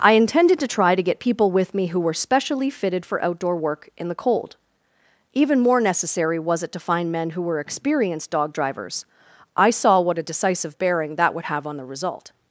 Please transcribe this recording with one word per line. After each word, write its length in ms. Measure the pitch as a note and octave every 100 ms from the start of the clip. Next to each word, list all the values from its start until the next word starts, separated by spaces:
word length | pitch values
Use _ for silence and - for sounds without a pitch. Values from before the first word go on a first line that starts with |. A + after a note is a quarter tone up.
I 100 | G3+
intended 460 | A3 A3+ D#4+ F4 F#4
to 80 | C4+
try 280 | - F3+
to 80 | F#3
get 160 | F3+ -
people 320 | B3 A#3 G3+
with 240 | F#3 F#3
me 120 | G3 F#3
who 120 | F3
were 160 | E3+
specially 560 | F3 - C4 - C#4 C4+
fitted 340 | - G3 F3+
for 180 | - G3
outdoor 320 | F3 E3+ F3+
work 340 | F3 D#3 D3+ - _
in 80 | F3
the 80 |
cold. 400 | F3 B3+ G3+ - - _ _ _ _ _ _ _
Even 260 | C4 C#4+ C4+
more 200 | A#3+ B3
necessary 600 | G#3+ F3 E3+ - D#3+ E3
was 240 | D#3+ E3+
it 80 | E3+
to 80 | F3
find 320 | - F3 E3+
men 200 | E3 E3
who 100 | D#3+
were 160 | F3 D#3+
experienced 720 | D3 - - D4+ G3 D#3 -
dog 200 | D#3+ D3+
drivers; 540 | D3+ C#3 C3+ F#2+ - - _ _ _ _
I 140 | - G#3
saw 300 | A#3 A#3+ F#3+
what 180 | F3 E3+
a 60 |
decisive 560 | D#3 D#3 F#3+ F3+ D#3 D3
bearing 380 | F#3 F3 D#3 D#3
that 180 | E3+
would 100 | E3
have 220 | - D3 D3
on 100 | D3
the 80 |
result. 460 | B2+ C3+ F3+ - - _ _